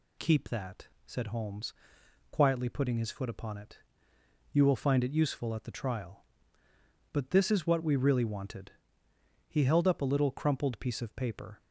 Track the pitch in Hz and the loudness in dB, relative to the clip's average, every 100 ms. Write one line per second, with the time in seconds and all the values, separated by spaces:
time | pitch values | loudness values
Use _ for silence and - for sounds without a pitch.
0 | _ _ - 151 - 110 95 92 - _ | _ _ 2 2 2 -8 -8 -14 -20 _
1 | - - 104 117 107 101 - - - - | -10 -8 -4 -4 -4 -8 -10 -14 -20 -20
2 | - _ _ - 139 127 123 - 127 117 | -20 _ _ 2 2 2 -4 -2 -2 0
3 | 113 - 123 - 113 101 104 - _ _ | -2 -4 -6 -6 -8 -10 -12 -20 _ _
4 | _ _ _ _ _ 143 139 135 143 131 | _ _ _ _ _ 4 4 4 2 2
5 | 123 151 156 - 117 110 - - 135 113 | 2 0 0 -2 -4 -4 -8 -6 -4 -4
6 | 87 98 _ _ _ _ _ _ _ _ | -8 -16 _ _ _ _ _ _ _ _
7 | _ 147 131 185 190 208 160 165 160 139 | _ -6 2 2 4 0 2 0 2 2
8 | 139 127 113 101 98 98 95 - _ _ | 4 2 0 -2 -8 -10 -14 -20 _ _
9 | _ _ _ _ _ 151 135 165 175 170 | _ _ _ _ _ 0 4 4 2 0
10 | 135 143 143 - 151 135 143 120 123 - | 0 2 0 0 0 0 -2 -2 -6 -4
11 | 113 - 127 107 101 104 _ | -8 -4 -6 -6 -12 -14 _